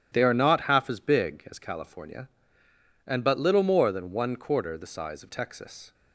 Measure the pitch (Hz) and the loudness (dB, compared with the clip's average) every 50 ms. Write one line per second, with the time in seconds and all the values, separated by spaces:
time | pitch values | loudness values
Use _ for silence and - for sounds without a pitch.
0 | _ _ - 120 127 127 120 123 135 151 165 - - - 143 135 - - 120 107 | _ _ 2 4 4 4 4 4 4 4 4 2 2 2 2 2 2 0 -10 -6
1 | _ - 147 123 95 78 71 76 - - - - - - 90 82 78 - - - | _ 2 2 2 2 -2 -6 -12 -18 -18 -18 -14 -10 -10 -8 -8 -10 -12 -12 -16
2 | 78 78 - - 131 - _ _ _ _ _ _ _ _ _ _ _ _ _ _ | -14 -12 -12 -14 -14 -16 _ _ _ _ _ _ _ _ _ _ _ _ _ _
3 | _ - 131 123 117 139 135 - 143 175 190 202 190 190 190 180 135 107 95 95 | _ -4 -4 0 2 2 0 2 2 4 4 4 4 4 4 4 4 4 2 -2
4 | 90 90 92 113 120 123 123 120 - - 147 131 90 82 80 78 87 - - 87 | -6 -4 -4 -4 -2 -2 -4 -8 -2 -2 0 0 0 -4 -8 -8 -12 -12 -10 -8
5 | 80 78 76 73 - - - - 120 - - - - - - - - - _ _ | -8 -8 -8 -12 -14 -12 -8 -8 -8 -8 -10 -18 -16 -16 -16 -20 -20 -20 _ _
6 | _ _ | _ _